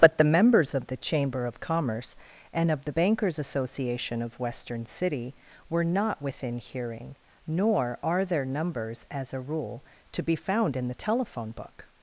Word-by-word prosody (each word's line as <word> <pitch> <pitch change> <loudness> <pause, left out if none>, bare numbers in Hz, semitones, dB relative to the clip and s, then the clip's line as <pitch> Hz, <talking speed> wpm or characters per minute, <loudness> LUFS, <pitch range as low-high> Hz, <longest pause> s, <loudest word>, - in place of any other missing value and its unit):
But 160 -1 +11
the 155 - +9
members 165 - +7
of 135 -3 -1
the 130 - -5
Chamber 135 -5 0
of 120 -1 -6
Commerce 130 -8 -2 0.4
and 165 0 +2
of 145 -3 -2
the 150 - -3
Bankers' 185 +2 +2
Association 130 -4 -2
of 120 +1 -7
Western 120 -1 -5
City 135 -1 -2 0.3
were 170 +1 +2
not 195 +2 +1
within 130 -3 -4
hearing, 120 +3 -8 0.3
nor 160 - +2
are 175 +4 +2
their 170 -8 0
numbers 130 -5 -3
as 135 -3 -6
a 130 - -3
rule 150 +2 -5 0.3
to - - -2
be 165 -1 +2
found 190 - +1
in 125 -1 -2
the 125 - -4
telephone 210 - -1
book. - - -14
140 Hz, 170 wpm, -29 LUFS, 125-165 Hz, 0.4 s, But